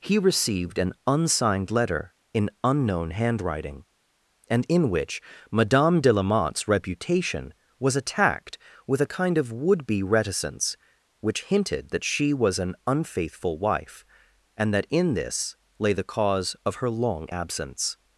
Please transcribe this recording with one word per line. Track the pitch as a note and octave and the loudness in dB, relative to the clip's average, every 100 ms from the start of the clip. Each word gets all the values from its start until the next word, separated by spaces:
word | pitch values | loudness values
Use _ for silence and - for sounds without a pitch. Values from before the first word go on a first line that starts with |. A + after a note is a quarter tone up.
He | - G#3 | 0 2
received | F#3 F3 - F#2+ F2 - | 4 2 0 -2 -2 -2
an | F#2 - | -2 -2
unsigned | - C#3+ E3 - A#2 G2 F#2 | -2 0 2 2 2 0 0
letter | A2+ A2+ D#2 - _ _ | 0 0 -2 -6 _ _
in | A2+ G#2 _ | -2 -2 _
unknown | B2 C#3+ A#2+ F2 E2 | 0 2 2 0 -2
handwriting, | F2 A#2 A#2 F2+ D#2 D2 C#2 - _ _ _ _ _ _ | -2 -2 0 -2 -4 -8 -12 -18 _ _ _ _ _ _
and | A#2+ - | -2 2
in | F3 C#3+ | 2 2
which | E2+ C#2 - - - - | 0 -2 -8 -14 -20 -4
Madame | G#2+ A2 C3 D#3+ F3 | 0 4 4 6 6
de | C3 | 6
Lamotte's | G#2 F#2+ G#2+ D#2 - - | 4 4 2 0 -2 0
reputation | G2+ F#2 F2+ - F3 F3 D#2 C#2 - _ _ | 0 0 -8 -2 -2 0 -6 -8 -18 _ _
was | C3 | 0
attacked | C3 - - F#3 D2+ - - - - - | 0 -4 0 0 0 -10 -20 -20 -18 -6
with | C3+ | -2
a | C#3+ | -2
kind | - F3+ D#3+ | 0 0 0
of | B2 | 0
would | A#2 D#3 G3 | -2 0 0
be | B2+ G#2 | 2 -2
reticence, | F#2+ A2 G2+ - D2+ - - - _ _ _ _ | 2 2 2 -4 -6 -4 -6 -6 _ _ _ _
which | G#2 - | -4 -4
hinted | - G3+ G3 C#2 C2+ | 0 0 0 -4 -4
that | F2 | -4
she | - - D3 | -4 -2 0
was | C#3+ G#2+ F#2+ | 2 2 2
an | F2+ - - | -4 -4 -2
unfaithful | C#3+ D#3+ - E2 - F#2 D#2+ | -2 -2 -4 -4 -4 -4 -2
wife | G#2 D#2+ D#2 - _ _ _ _ _ - | 0 -2 -4 -20 _ _ _ _ _ -4
and | G#2+ | 0
that | G2+ - | 0 0
in | D#3+ F3+ | 0 2
this | G2 A#1+ - - - _ _ | 0 -4 -6 -8 -10 _ _
lay | G#2+ | 0
the | F#2+ | 0
cause | - - G2+ F#2+ F#2 - | -2 0 2 2 -2 -4
of | - | -6
her | - B2+ | -2 -4
long | A2+ A#2+ E2 D#2 | 0 -2 -2 -6
absence. | F2 E2 - C#2 - - - _ | -6 -6 -6 -8 -6 -8 -8 _